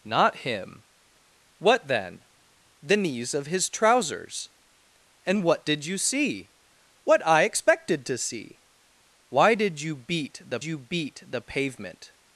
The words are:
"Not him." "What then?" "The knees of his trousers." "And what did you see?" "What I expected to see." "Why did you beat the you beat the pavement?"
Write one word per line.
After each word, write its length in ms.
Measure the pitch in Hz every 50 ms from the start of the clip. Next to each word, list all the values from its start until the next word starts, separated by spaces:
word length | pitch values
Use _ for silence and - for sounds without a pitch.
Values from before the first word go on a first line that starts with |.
| _
"Not 340 | 107 113 143 196 226 -
him." 460 | - - 139 113 98 95 104 - 107 _ _ _ _ _ _ _ _ _ _ _ _ _ _ _ _
"What 280 | 151 202 254 240 151
then?" 380 | 139 131 110 95 87 90 90 _ _ _ _ _ _ _ _ _ _ _ _
"The 160 | - 143 196
knees 360 | 214 196 165 127 117 120 123 -
of 140 | 143 143
his 220 | 147 175 185 - -
trousers." 800 | - - 220 220 240 254 196 147 98 87 85 - - - - - _ _ _ _ _ _ _ _ _ _ _ _ _ _ _
"And 180 | 185 190 214 180
what 220 | 170 151 - _
did 200 | 151 151 151 143
you 120 | 160 190
see?" 560 | 185 - - 254 277 294 226 117 98 - _ _ _ _ _ _ _ _ _ _ _ _
"What 220 | 254 320 311 -
I 180 | 160 160 156 180
expected 640 | 220 - - - 311 339 320 - - 175 143 123
to 100 | - 131
see." 440 | 117 - - 123 110 98 - - _ _ _ _ _ _ _ _ _ _ _ _ _ _ _
"Why 260 | 120 135 165 208 233
did 260 | 202 214 202 160 143
you 140 | 147 160 156
beat 460 | 135 117 - 175 165 143 110 - - -
the 160 | 127 123 117 127
you 140 | 160 165
beat 460 | 147 127 _ 180 175 156 127 _ - -
the 160 | - 123 120
pavement?" 720 | - - - 139 139 139 131 - 101 90 - _ - - _ _ _ _ _